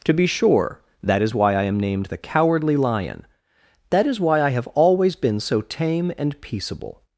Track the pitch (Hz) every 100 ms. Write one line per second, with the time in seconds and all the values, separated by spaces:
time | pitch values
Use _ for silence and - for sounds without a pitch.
0 | - 160 180 - 226 120 82 - _ _
1 | 95 98 107 107 101 98 98 101 101 98
2 | 98 92 - 156 165 165 156 147 131 110
3 | 80 50 - _ _ _ _ _ _ 180
4 | 277 226 165 156 143 123 120 - 170 185
5 | 185 - 127 104 - 110 - - 160 165
6 | 175 - 143 139 - 104 - 90 53 -
7 | _